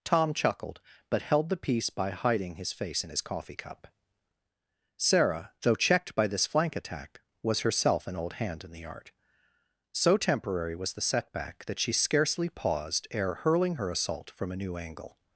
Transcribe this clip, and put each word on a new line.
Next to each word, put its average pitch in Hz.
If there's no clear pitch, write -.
Tom 160
chuckled, -
but 110
held 156
the 160
peace 117
by 98
hiding 98
his 90
face -
in 85
his 73
coffee 80
cup. -
Sarah, 95
though 117
checked -
by 110
this 98
flank 160
attack, -
was 110
herself 113
an 92
old 85
hand 87
in 82
the 82
art. 78
So 185
temporary 90
was 90
the -
setback -
that -
she -
scarcely 156
paused 78
ere 95
hurling 175
her 104
assault -
from 92
a 92
new 92
angle. 82